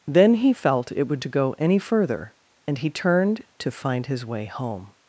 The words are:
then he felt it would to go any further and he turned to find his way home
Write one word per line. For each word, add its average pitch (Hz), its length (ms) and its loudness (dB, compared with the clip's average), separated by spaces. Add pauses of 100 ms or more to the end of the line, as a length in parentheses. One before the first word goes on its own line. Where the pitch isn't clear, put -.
then 190 280 6
he 247 180 2
felt 135 380 0
it 139 160 -2
would 139 140 -4
to 139 100 -8
go 135 300 0
any 180 200 2
further 156 560 -2 (320)
and 143 120 -4
he 151 100 -2
turned 185 540 0 (160)
to 131 120 -4
find 123 360 -4
his 127 180 -6
way 110 200 -8
home 101 500 -10 (140)